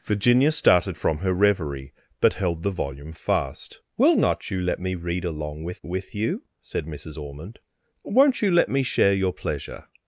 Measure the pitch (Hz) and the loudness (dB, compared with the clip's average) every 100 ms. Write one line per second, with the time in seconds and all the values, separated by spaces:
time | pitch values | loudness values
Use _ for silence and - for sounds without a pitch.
0 | - 104 120 123 143 156 113 90 98 85 | -2 0 4 4 4 4 4 4 2 -2
1 | 87 78 95 90 101 92 76 69 67 _ | 0 0 0 4 2 2 -4 -6 -10 _
2 | _ _ 113 - 92 82 95 85 69 69 | _ _ 0 2 -2 0 -2 -2 -4 -4
3 | 76 78 - 92 67 - - - _ - | -10 -8 0 0 0 -8 -14 -16 _ 2
4 | 285 294 110 85 - 95 87 - 92 90 | 4 4 2 0 -4 -2 0 -2 -2 -2
5 | 85 87 85 76 76 76 82 87 87 92 | -2 -2 -2 -4 -6 -4 -8 -8 -6 -6
6 | - 101 110 214 _ _ - 87 78 76 | -4 -4 -2 -4 _ _ -6 -6 -4 -8
7 | 80 76 73 71 87 - _ _ _ _ | -8 -8 -8 -8 -12 -14 _ _ _ _
8 | - 214 285 - 202 170 - 135 131 - | 0 4 4 2 2 2 2 0 0 2
9 | 101 98 95 - 87 71 - 57 - _ | 2 4 0 0 -4 -4 -6 -12 -14 _